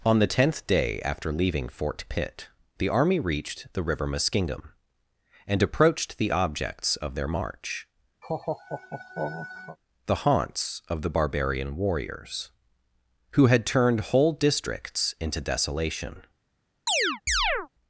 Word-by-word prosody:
On 110 0 +5
the 105 -1 +5
tenth 130 - +2
day - - +2
after 80 - -3
leaving 75 -5 0
Fort - - -6
Pitt, - - -6 0.3
the - - 0
army 160 +10 +4
reached 75 - -4
the - - -3
River 70 - -2
Muskingum, 70 0 -1 0.7
and 100 -1 0
approached 155 +10 +3
the 105 -2 0
objects 90 -6 0
of 70 -3 -7
their 70 -2 -2
march, - - -5 2.2
the - - -1
haunts - - +1
of 80 -3 -4
the 85 - -2
barbarian 70 -2 -1
warriors, 90 -7 -4 0.8
who 140 -2 +8
had 120 -3 +5
turned 120 -2 +4
whole 140 +8 +4
districts 145 -1 0
into 80 -2 -3
desolation. 80 +2 -2
90 Hz, 115 wpm, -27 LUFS, -, 2.2 s, who